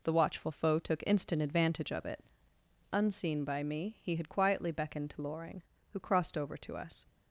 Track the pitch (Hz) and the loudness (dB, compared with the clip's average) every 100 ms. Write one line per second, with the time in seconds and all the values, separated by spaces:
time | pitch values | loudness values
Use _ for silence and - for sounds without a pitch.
0 | - 165 151 - 156 - 160 156 - 160 | 2 4 2 0 -6 0 2 2 0 -2
1 | - 202 - 151 147 170 165 165 151 107 | 4 2 4 0 2 4 2 2 -2 -4
2 | - - _ _ _ _ _ _ _ 208 | -4 -8 _ _ _ _ _ _ _ 0
3 | 214 196 170 151 143 143 147 151 196 - | 2 2 0 0 0 -2 -2 -2 -4 -6
4 | - 165 156 - 196 202 170 156 156 151 | -2 -2 -2 2 2 2 0 -2 -4 -4
5 | 147 - 147 156 165 180 _ _ _ 190 | -6 -4 -6 -6 -8 -12 _ _ _ -12
6 | - 185 175 156 143 151 - 80 160 - | 2 2 2 -4 -4 -6 -8 -8 -10 -12
7 | - _ _ | -16 _ _